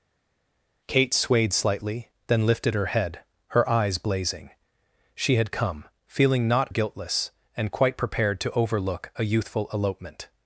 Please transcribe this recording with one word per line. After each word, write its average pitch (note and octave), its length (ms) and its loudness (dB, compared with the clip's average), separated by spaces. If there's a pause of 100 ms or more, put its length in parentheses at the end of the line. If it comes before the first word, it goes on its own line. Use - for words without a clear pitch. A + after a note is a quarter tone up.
(880)
Kate C3 260 2
swayed A2+ 400 2
slightly, G#2+ 580 -2 (160)
then A2 180 2
lifted A2+ 280 2
her G#2 140 0
head, F2+ 320 -2 (300)
her - 200 4
eyes G#2 280 2
blazing. F#2+ 540 -4 (640)
She - 200 0
had A2+ 160 0
come, D#2+ 340 -4 (220)
feeling C3 400 2
not A#2+ 220 2
guiltless, - 640 -4 (260)
and G#2+ 140 -2
quite C3 260 2
prepared G#2+ 440 -2
to B2+ 120 -4
overlook G#2 640 -2
a A#2 80 -2
youthful G#2+ 500 0
elopement. G2 540 -4 (180)